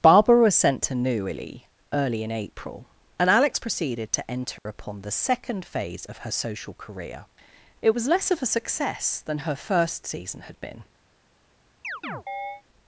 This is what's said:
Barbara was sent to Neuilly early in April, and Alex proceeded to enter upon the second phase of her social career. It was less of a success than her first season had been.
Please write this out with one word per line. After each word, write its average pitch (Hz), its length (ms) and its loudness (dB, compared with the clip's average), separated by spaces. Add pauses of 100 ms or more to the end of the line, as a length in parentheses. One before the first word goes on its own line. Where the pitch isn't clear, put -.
Barbara 208 400 10
was 220 140 6
sent 139 280 4
to 135 120 -4
Neuilly 98 680 -2 (280)
early 127 300 0
in 110 80 -4
April, - 560 -8 (320)
and 180 100 4
Alex 240 300 4
proceeded 120 560 -4
to - 180 -4
enter 123 380 -6
upon 104 320 -10
the 104 100 -8
second 226 540 -4
phase 90 400 -8
of - 160 -14
her - 100 -8
social 110 460 -6
career. 80 500 -12 (560)
It 220 140 4
was 233 120 -2
less 359 220 2
of 339 140 0
a - 20 -2
success - 840 -4
than 151 140 -2
her 147 160 -2
first - 500 0
season - 360 -10
had - 180 -18
been. - 240 -12 (2000)